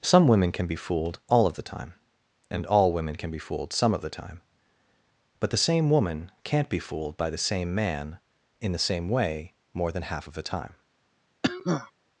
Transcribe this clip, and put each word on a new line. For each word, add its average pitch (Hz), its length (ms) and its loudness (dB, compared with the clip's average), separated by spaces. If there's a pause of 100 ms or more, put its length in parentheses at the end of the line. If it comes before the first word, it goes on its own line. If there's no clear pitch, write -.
Some 180 240 8
women 98 240 6
can 90 140 -2
be 85 100 -4
fooled 82 440 -2 (100)
all 120 160 6
of 82 80 2
the - 80 -10
time, 65 320 -12 (560)
and 107 160 -4
all 98 260 4
women 80 240 -2
can - 140 -8
be 80 80 -6
fooled 73 340 -8
some 113 220 2
of 87 80 -2
the 78 80 -6
time, - 320 -14 (960)
but 104 120 -2
the 117 60 0
same 165 340 2
woman 90 400 2 (120)
can't 147 260 0
be 90 100 -2
fooled 78 380 -6
by 82 120 0
the 80 80 -4
same 90 380 -2
man 82 420 -4 (440)
in 104 100 -2
the 85 60 -2
same 87 320 -2
way 87 440 -2 (200)
more 85 180 -2
than 85 120 -6
half 80 260 -8
of 78 60 -18
the 80 100 -8
time. - 340 -8 (1400)